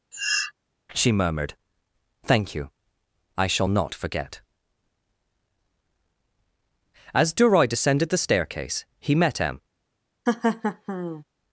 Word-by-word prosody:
She 125 - +4
murmured: 80 -7 -1 0.7
"Thank 105 -6 +2
you, 75 -2 -7 0.7
I 95 +1 +2
shall 95 +1 +2
not 100 +1 0
forget." - - -7 2.7
As 160 - +3
Duroy 195 - +6
descended 140 +6 +1
the 185 - +1
staircase, - - -1
he 145 - +1
met 170 +1 +2
M. - - -2
115 Hz, 85 wpm, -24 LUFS, -, 2.7 s, Duroy